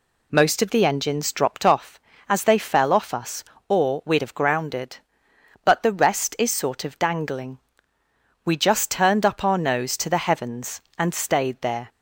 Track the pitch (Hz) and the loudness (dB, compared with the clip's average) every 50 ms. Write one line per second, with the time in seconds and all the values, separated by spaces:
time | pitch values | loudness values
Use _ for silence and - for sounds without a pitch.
0 | _ _ _ _ _ _ 139 147 151 156 - - 226 196 - 233 190 151 139 143 | _ _ _ _ _ _ 4 4 4 4 2 -2 -2 0 2 2 2 2 2 0
1 | - 147 143 147 147 - - - 147 - _ - - 190 151 131 - - - _ | -2 -4 -4 -4 -4 -6 -2 0 0 0 _ 2 4 4 4 4 0 -16 -20 _
2 | _ _ _ - _ - 202 190 - 220 220 208 - - - 143 135 139 175 214 | _ _ _ -20 _ -2 -2 0 4 2 2 2 0 0 2 2 4 4 2 0
3 | - - - 120 127 - - - - - _ _ _ _ 202 185 147 131 135 151 | 0 -2 -8 -8 -8 -10 -12 -12 -14 -16 _ _ _ _ 0 0 2 0 -2 -4
4 | _ 151 165 151 135 120 _ - 143 143 147 160 160 147 135 127 127 - - - | _ 0 0 0 0 -2 _ 0 0 2 2 0 -2 -6 -8 -10 -10 -12 -16 -20
5 | _ _ _ _ _ _ _ _ _ _ _ _ _ 190 - - - 226 202 175 | _ _ _ _ _ _ _ _ _ _ _ _ _ 2 2 4 2 0 2 4
6 | - 170 208 - - - - - 226 240 - - - 135 131 - - 147 - _ | 2 2 2 0 -6 -6 -2 -2 -2 -2 -2 -2 -4 -4 -4 -6 -10 -10 -4 _
7 | 170 170 170 165 156 143 139 131 127 127 131 127 _ _ _ _ _ _ _ _ | -2 -2 0 -2 -4 -4 -6 -8 -8 -10 -14 -16 _ _ _ _ _ _ _ _
8 | _ _ _ _ _ _ _ _ _ 170 165 151 - 185 214 - - - - - | _ _ _ _ _ _ _ _ _ -4 -2 2 2 2 2 2 0 -4 0 2
9 | 185 185 202 214 202 202 190 - - 196 190 185 160 139 127 123 123 131 - - | 4 4 4 4 2 0 0 0 0 0 0 2 0 0 0 -2 -2 -6 -6 -6
10 | - 160 170 175 - - 165 - 135 120 117 120 127 - - - _ _ _ - | -2 -2 -2 -2 0 0 -2 -2 -2 -10 -8 -10 -10 -12 -12 -14 _ _ _ -2
11 | 170 175 170 - - - 165 143 135 131 123 _ - 123 117 117 123 - _ _ | -2 -2 -2 -4 -2 0 0 0 0 -2 -6 _ -4 -4 -4 -4 -8 -12 _ _